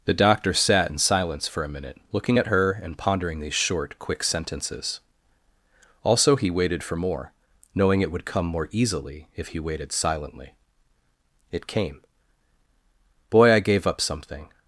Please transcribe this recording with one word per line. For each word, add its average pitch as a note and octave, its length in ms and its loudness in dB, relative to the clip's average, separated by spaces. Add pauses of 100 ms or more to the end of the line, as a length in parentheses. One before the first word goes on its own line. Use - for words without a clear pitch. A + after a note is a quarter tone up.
The G2+ 100 2
doctor G2+ 380 4
sat F#2 360 2
in D2+ 80 -8
silence E2+ 500 0
for - 160 -6
a D2+ 60 -6
minute, C#2 280 -12 (140)
looking B2 280 2
at B2 100 2
her F#2+ 240 2
and F2+ 260 -8
pondering F2+ 440 -2
these D2+ 140 -8
short, - 440 -4
quick - 240 -6
sentences. - 760 -6 (1000)
Also B2 340 4
he G2 120 0
waited F2 340 0
for - 120 -6
more, E2+ 380 -4 (420)
knowing G2 260 4
it F#2 100 0
would F2 140 -6
come F2+ 200 -2
more E2 260 -4
easily D#2 640 -2
if - 140 -8
he E2 100 -6
waited D#2 320 -6
silently. D2+ 600 -4 (1000)
It - 160 -6
came. D2+ 340 -4 (1300)
"Boy A#2 220 8
I A2 80 6
gave G2 280 2
up F2 120 -2
something D2+ 500 -8 (180)